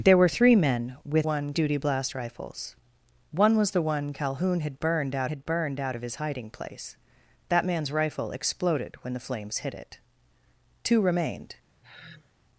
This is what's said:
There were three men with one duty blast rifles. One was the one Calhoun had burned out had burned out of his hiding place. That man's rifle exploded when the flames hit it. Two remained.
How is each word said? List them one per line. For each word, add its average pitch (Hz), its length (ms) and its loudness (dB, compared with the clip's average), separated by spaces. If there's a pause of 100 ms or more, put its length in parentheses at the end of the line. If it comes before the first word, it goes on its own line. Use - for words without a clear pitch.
There 190 140 8
were 180 120 6
three 247 260 6
men 127 400 2 (100)
with 151 220 0
one 147 320 -2
duty 151 240 0
blast 135 400 -2
rifles. - 580 -10 (580)
One 214 260 4
was 214 140 2
the 180 100 2
one 147 320 -2
Calhoun 151 480 -2
had 147 200 -6
burned 156 360 -2
out 131 160 -2
had 139 200 -6
burned 160 360 -2
out 131 160 -4
of 117 80 -6
his 120 120 -6
hiding 135 360 -6
place. - 440 -12 (540)
That 175 160 2
man's 160 260 -2
rifle 151 380 -2
exploded 143 720 -2
when 127 120 -6
the 123 60 -4
flames 107 400 -8
hit 135 140 -6
it. - 240 -16 (840)
Two 226 180 4
remained. 170 540 -2 (1040)